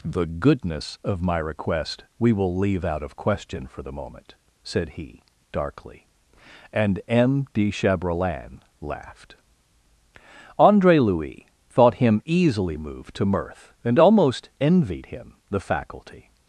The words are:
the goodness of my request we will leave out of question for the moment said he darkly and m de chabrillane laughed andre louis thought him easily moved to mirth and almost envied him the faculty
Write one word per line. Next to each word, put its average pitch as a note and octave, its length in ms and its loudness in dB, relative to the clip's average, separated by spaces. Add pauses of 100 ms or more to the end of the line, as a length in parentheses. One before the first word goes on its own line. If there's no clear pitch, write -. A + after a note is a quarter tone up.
the E2+ 220 -2
goodness E2 760 -2
of G2 180 -4
my F2 160 -2
request D#2+ 680 -6 (120)
we A#2 160 2
will F#2+ 240 0
leave F#2+ 260 -2
out D2+ 200 -4
of C#2+ 120 -14
question E2+ 520 -6
for - 160 -16
the - 80 -14
moment C2+ 440 -16 (280)
said F2 260 -4
he C#2 320 -16 (300)
darkly - 560 -10 (680)
and G2+ 340 -2
m B2+ 460 2
de G#2 180 0
chabrillane E2+ 880 -4 (200)
laughed - 540 -14 (1200)
andre F3+ 420 6
louis E2+ 460 -2 (240)
thought A#2+ 260 6
him A2 300 4
easily A2 520 0
moved C#2 380 -12
to A2+ 100 -2
mirth - 480 -4 (100)
and A#2+ 160 2
almost F3 500 4 (100)
envied C3 480 0
him - 280 -16 (140)
the G2 100 -4
faculty - 760 -8 (160)